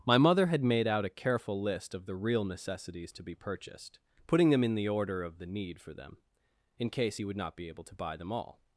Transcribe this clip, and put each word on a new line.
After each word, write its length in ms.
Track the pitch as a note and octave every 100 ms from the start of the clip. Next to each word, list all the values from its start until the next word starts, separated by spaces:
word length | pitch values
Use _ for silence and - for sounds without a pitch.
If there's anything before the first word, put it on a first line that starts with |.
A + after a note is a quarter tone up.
My 120 | - B2
mother 300 | D#3 F3+ F3+
had 160 | E3
made 240 | B2+ A#2 A2
out 180 | G#2+
a 40 | G2
careful 520 | - C3 A#2+ - G2
list 320 | G2+ F2+ -
of 140 | F#2+ F#2
the 80 |
real 280 | F#2 A2 A#2
necessities 680 | G2 F2+ - F#2 - F2 E2+
to 120 | -
be 120 | F2
purchased, 640 | E2 - F#2 - - - _ _ _
putting 240 | - E3 E3
them 140 | C#3
in 100 | A#2+
the 140 | A2 G#2
order 340 | G#2 G2+ F#2
of 160 | E2+ E2+
the 80 |
need 340 | F2+ G2+ F#2 E2
for 140 | -
them, 240 | C2+ C#2 - _ _ _ _ _ _
in 100 | A#2+
case 280 | - A2+
he 100 | -
would 120 | G2+ G2+
not 200 | E2+ -
be 120 | E2
able 160 | D#2+
to 120 | - F#2+
buy 200 | E2+ D#2+
them 160 | F2
all. 280 | A2+ - - _